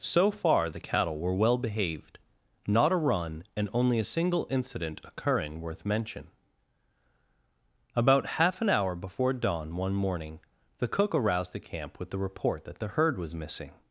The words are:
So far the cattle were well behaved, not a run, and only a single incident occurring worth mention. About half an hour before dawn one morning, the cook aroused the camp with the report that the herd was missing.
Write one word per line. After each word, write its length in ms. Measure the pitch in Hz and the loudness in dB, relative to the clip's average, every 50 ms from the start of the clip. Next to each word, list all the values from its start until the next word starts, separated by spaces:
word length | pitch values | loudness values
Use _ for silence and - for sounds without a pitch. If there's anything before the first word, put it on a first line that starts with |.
| - | -2
So 280 | - - 170 190 208 | 2 4 4 4 4
far 400 | 202 - - 165 143 101 82 85 | 0 0 2 2 4 4 2 0
the 80 | 80 | -4
cattle 420 | 87 - - - - 95 82 78 78 | -8 -6 0 0 2 2 2 -2 -2
were 140 | 85 90 92 | 0 0 2
well 240 | 95 107 117 123 | 4 4 4 2
behaved, 640 | 123 120 113 104 110 98 85 80 76 - - - - _ _ _ _ _ _ _ _ _ | 2 -2 -4 -2 -2 -2 -2 -4 -8 -10 -16 -20 -20 _ _ _ _ _ _ _ _ _
not 280 | - 104 113 135 165 185 | 2 4 4 4 4 2
a 20 | |
run, 480 | 175 156 139 107 90 85 80 80 80 - _ _ | 2 2 2 2 2 0 -2 -6 -8 -10 _ _
and 140 | 107 104 101 - | -2 -2 0 2
only 260 | 120 127 123 123 113 | 2 4 4 4 2
a 60 | 107 | 2
single 420 | - - 165 170 180 175 175 - - | 0 0 0 0 2 0 0 0 0
incident 500 | 135 131 123 - - 85 82 80 78 - - | -2 -2 -2 -2 -6 -4 -4 -4 -6 -8 -14
occurring 560 | - _ - - 143 135 107 80 76 78 80 | -14 _ -4 -2 0 0 0 0 -2 -6 -6
worth 280 | 82 82 80 - - | -6 -8 -8 -6 -2
mention. 400 | 101 104 113 113 - - 73 71 80 _ _ _ _ _ _ _ _ _ _ _ _ _ _ _ _ _ _ _ _ _ _ _ _ _ _ _ _ _ _ _ _ _ | -2 0 0 -2 -6 -10 -12 -14 -14 _ _ _ _ _ _ _ _ _ _ _ _ _ _ _ _ _ _ _ _ _ _ _ _ _ _ _ _ _ _ _ _ _
About 320 | 123 120 135 135 139 - - - | 2 4 6 4 4 2 -2 0
half 240 | - 160 185 - - | 0 0 0 2 0
an 80 | 226 214 | 0 2
hour 260 | 147 110 98 92 90 | 2 2 2 0 -2
before 380 | 87 92 92 - - 127 127 131 | -4 -6 -10 -4 0 0 0 0
dawn 420 | 123 117 101 87 82 78 78 82 | 0 0 0 0 -2 -4 -4 -4
one 200 | 87 95 95 98 | -2 0 0 0
morning, 440 | 98 98 95 90 85 78 78 80 78 _ _ _ _ _ _ _ | 0 0 0 0 -2 -4 -8 -10 -14 _ _ _ _ _ _ _
the 100 | _ 123 | _ -4
cook 280 | 113 - - 202 208 - | -2 0 0 0 2 2
aroused 360 | 147 113 104 90 90 92 - | 2 2 2 2 2 0 -2
the 80 | - 104 | -8 -12
camp 400 | - - - 80 76 73 - - | -10 -8 -8 -8 -8 -8 -8 -10
with 120 | 92 - | -8 -6
the 80 | - 95 | -4 -4
report 460 | 98 95 - - - 127 90 78 - | -4 -4 -4 -2 -2 -2 -2 -2 -8
that 120 | 85 85 | -14 -8
the 120 | _ 110 98 | _ -8 -4
herd 280 | - - 160 165 131 | 0 0 0 0 0
was 160 | 98 85 78 82 | -2 -6 -6 -6
missing. 380 | 82 78 80 - - 73 73 - _ _ _ | -6 -6 -6 -6 -8 -8 -12 -14 _ _ _